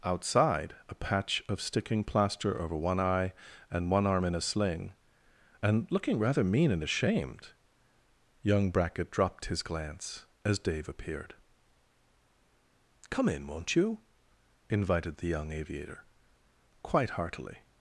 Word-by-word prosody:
Outside, 90 -1 +3
a - - -11
patch 100 0 0
of - - -3
sticking 110 -2 0
plaster 100 -1 +1
over 85 -1 -4
one 90 +4 0
eye 95 0 +2 0.4
and 85 +1 -2
one 100 +1 +5
arm 95 -2 +3
in 90 - 0
a 85 - -2
sling, 95 -5 -1 0.7
and 110 +5 +2
looking 195 - +1
rather 110 0 +3
mean 145 - +5
and 80 -4 0
ashamed, 75 - 0 0.9
young 100 -2 +3
Brackett 85 -2 0
dropped - - 0
his - - -2
glance 80 -3 -7 0.2
as 105 -1 +3
Dave 75 -5 -3
appeared. - - -9 1.7
"Come - - +2
in, 70 0 -2
won't 80 +4 -3
you?" 215 +6 +3 0.7
invited 90 -6 +1
the 85 - -6
young 80 -2 -2
aviator, 80 -1 -9 0.8
quite - - +2
heartily. - - -6
95 Hz, 130 wpm, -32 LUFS, 85-105 Hz, 1.7 s, one